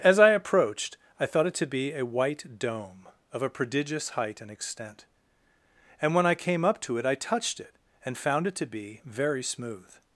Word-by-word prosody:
As 185 +1 +9
I 215 0 +12
approached, 190 - +2 0.2
I - - +1
thought 155 - +3
it 180 - -1
to 170 - 0
be 135 +1 -3
a 135 -4 -3
white 130 0 -2
dome, 100 -5 -6 0.2
of - - -5
a 135 - -1
prodigious 145 +4 -2
height 105 0 -4
and 110 - -15
extent; 105 0 -9 1.0
and 155 +2 +2
when 180 0 +6
I 175 - +6
came 175 0 0
up 210 +2 +3
to 120 - -3
it, 120 - -3
I 130 - +3
touched 230 +10 -1
it, - - -16 0.3
and 130 -2 -6
found 150 +5 +1
it 200 - -4
to 165 -3 -3
be 110 -3 -12
very 135 +2 -2
smooth. 110 -7 -6
135 Hz, 200 wpm, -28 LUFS, 115-170 Hz, 1.0 s, I